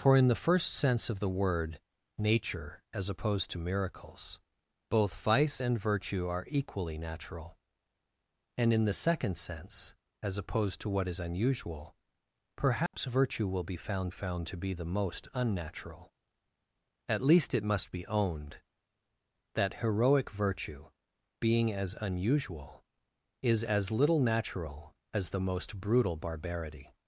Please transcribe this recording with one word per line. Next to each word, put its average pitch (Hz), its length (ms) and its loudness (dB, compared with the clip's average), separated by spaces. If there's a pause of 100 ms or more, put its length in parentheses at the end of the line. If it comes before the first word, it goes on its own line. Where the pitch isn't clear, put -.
For 135 160 6
in 131 120 8
the 120 140 0
first 175 300 2
sense 123 380 2
of 104 80 -4
the 98 100 0
word, 87 500 0 (380)
Nature, 107 640 0 (100)
as 98 160 -4
opposed 101 440 -2
to 87 80 -6
miracles, - 800 -6 (500)
both 107 240 4
vice 131 480 2
and 123 180 2
virtue 101 480 0
are 90 220 -2
equally 92 500 -2
natural; 80 600 -8 (960)
and 117 160 4
in 110 140 4
the 101 80 2
second 127 420 0
sense, - 600 -6 (260)
as 98 160 -2
opposed 104 420 -2
to 107 100 -4
what 98 160 0
is 90 140 -4
unusual, 87 760 -2 (600)
perhaps 127 480 0
virtue 123 420 0
will 92 180 0
be 90 120 -4
found 95 380 -2
found 90 400 -4
to 90 100 -6
be 95 160 -2
the 85 160 -4
most 95 460 -2
unnatural. 95 760 -4 (960)
At 107 140 0
least 151 320 6
it 110 80 2
must 104 300 0
be 90 160 -6
owned, 87 480 0 (1000)
that 101 300 -2
heroic 120 480 4
virtue, 95 580 -2 (500)
being 113 320 4
as 98 300 -2
unusual, 95 800 -2 (600)
is 117 200 2
as 104 280 0
little 147 260 4
natural 98 800 -2 (180)
as 95 160 0
the 95 100 -2
most 92 400 -2
brutal 101 360 2
barbarity. 80 760 -6 (160)